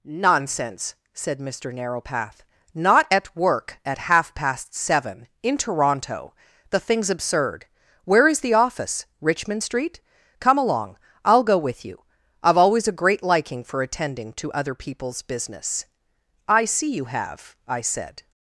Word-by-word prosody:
"Nonsense!" 155 -3 0 0.2
said 140 - -5
Mister 135 -1 -9
Narrowpath. 120 -2 -7 0.3
"Not 195 - +6
at 195 -1 +2
work 185 +2 -1
at 135 -1 -5
half 170 -2 +5
past 135 -3 -4
seven! 120 +1 -1 0.2
In 265 +5 0
Toronto! 145 - -1 0.4
The 195 - +1
thing's 225 -2 0
absurd. 190 - -1 0.4
Where - - +7
is 310 -1 +5
the 250 -6 0
office? 245 +3 +1
Richmond 165 +8 -2
Street? 250 - -3 0.4
Come 260 +3 +5
along, 110 - -1 0.2
I'll 235 +5 +7
go 205 -5 +4
with 130 - -5
you. - - -15 0.4
I've 170 +1 +6
always 205 +6 +6
a 220 - +1
great 190 +3 +2
liking 150 -9 0
for 135 +2 -4
attending 130 -5 -6
to 150 - -8
other 145 -2 -4
people's 130 -2 -9
business." 120 -2 -5 0.6
"I 220 +2 +6
see 225 +8 0
you 135 - -5
have," - - -8
I - - -4
said. - - -4
170 Hz, 145 wpm, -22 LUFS, 135-220 Hz, 0.6 s, Where